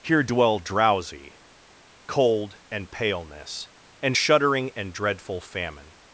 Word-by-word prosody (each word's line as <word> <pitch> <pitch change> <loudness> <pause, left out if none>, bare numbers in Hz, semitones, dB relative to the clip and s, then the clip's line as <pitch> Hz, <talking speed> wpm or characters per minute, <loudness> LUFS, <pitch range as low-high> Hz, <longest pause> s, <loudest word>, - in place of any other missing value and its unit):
"Here 160 -2 +4
dwell 120 -3 +3
drowsy 100 -1 0 0.7
Cold 110 -6 +1
and 105 -5 -8
Paleness 80 -7 -5 0.3
and 130 -2 +1
Shuddering 140 -2 +4
and 100 -5 -7
dreadful 100 -2 -4
Famine." 80 -4 -9
105 Hz, 110 wpm, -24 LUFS, 90-125 Hz, 0.7 s, Here